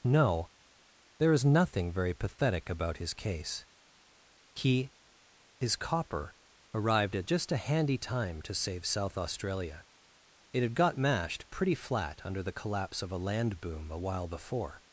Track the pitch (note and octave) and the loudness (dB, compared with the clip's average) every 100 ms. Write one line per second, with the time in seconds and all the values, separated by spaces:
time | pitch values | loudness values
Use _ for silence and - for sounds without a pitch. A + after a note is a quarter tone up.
0 | B2 D3 B2 E2 E2+ - - - - - | 6 6 6 4 -2 -12 -20 -20 -20 -20
1 | - - D#3+ D3+ C#3 D3+ F3+ G2 F2 F2 | -20 2 6 6 8 6 4 0 -2 0
2 | F2+ F2 G#2 - C#3 F2 - E2 E2+ E2 | 0 0 -4 0 0 0 -2 -4 -2 -2
3 | E2+ - A2 E2 D#2 - - - - - | -6 -6 -6 -6 -6 -8 -10 -20 -20 -20
4 | _ - - - _ - C3+ B2+ C3 - | _ -20 -20 -20 _ -2 2 2 0 -12
5 | _ _ _ _ - _ A#2+ - - E3 | _ _ _ _ -20 _ -2 -2 0 -2
6 | D#3 D#2 D2+ - - - - A2+ G#2+ A2 | 0 -6 -6 -12 -20 -20 -6 -2 4 4
7 | G#2 G2+ F#2 E3+ - C3+ - D#3 D3+ C3 | 4 0 0 -2 0 -2 0 2 2 0
8 | - B2+ G2 D#2+ - G2 - F2+ - G#2 | -2 -2 -2 -6 -6 -4 -2 -4 -2 -2
9 | G2 - - - G2 F#2+ F2 D#2 - - | -2 -2 -4 -4 -4 -4 -6 -8 -18 -20
10 | _ _ _ - - B2+ A#2+ A#2+ F3 - | _ _ _ -20 -6 -2 0 2 2 2
11 | C3+ A#2 E2+ - - - F#3+ E3 - A#2+ | 2 2 -2 -8 -10 -2 0 0 -2 -2
12 | D#2+ - G2 F#2+ F#2 - G#2+ G2+ F#2+ - | -2 -6 -6 -4 -4 -6 -4 -2 -2 -6
13 | F#2 F#2 F#2 A2 A#2 F#2 E2+ D#2+ D#2 D#2+ | -6 -4 -2 0 -2 -2 -6 -8 -8 -6
14 | F#2 F#2 F2 E2+ - B2 E2 - - | -4 -4 -4 -8 -6 -6 -6 -10 -20